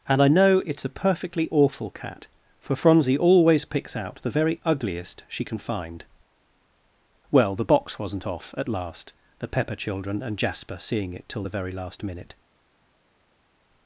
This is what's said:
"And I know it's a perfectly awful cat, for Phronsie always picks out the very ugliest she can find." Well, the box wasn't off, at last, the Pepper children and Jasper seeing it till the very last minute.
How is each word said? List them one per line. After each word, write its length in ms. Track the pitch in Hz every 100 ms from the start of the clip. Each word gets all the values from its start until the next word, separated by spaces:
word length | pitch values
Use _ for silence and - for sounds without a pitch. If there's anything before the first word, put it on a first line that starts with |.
| -
"And 140 | 135
I 60 | 139
know 320 | 165 196 190
it's 200 | 170 143
a 40 | 139
perfectly 580 | - 190 175 175 170 160
awful 400 | 156 143 - 110
cat, 360 | - 101 - - _ _ _
for 160 | -
Phronsie 420 | 131 165 160 131 135
always 480 | 175 185 165 156
picks 300 | - 143 -
out 260 | 120 95 -
the 80 | 123
very 300 | 143 160 165
ugliest 580 | 170 147 113 85 87 - _
she 160 | -
can 140 | 120 110
find." 480 | - 107 82 82 - _ _ _ _ _ _ _ _ _ _ _ _
Well, 260 | 143 104
the 100 | 98
box 320 | 110 120 - -
wasn't 300 | 101 98 98
off, 260 | 87 - -
at 100 | 131
last, 460 | 101 87 - - _ _ _
the 80 | -
Pepper 280 | 131 -
children 460 | 110 - 95 98 104
and 160 | 127 104
Jasper 400 | 110 90 - 92
seeing 340 | - 110 92
it 160 | 90 -
till 140 | 110
the 80 | 95
very 220 | 101 92
last 320 | 92 90 -
minute. 320 | 101 87 - - _ _ _ _ _ _ _ _ _ _ _ _ _ _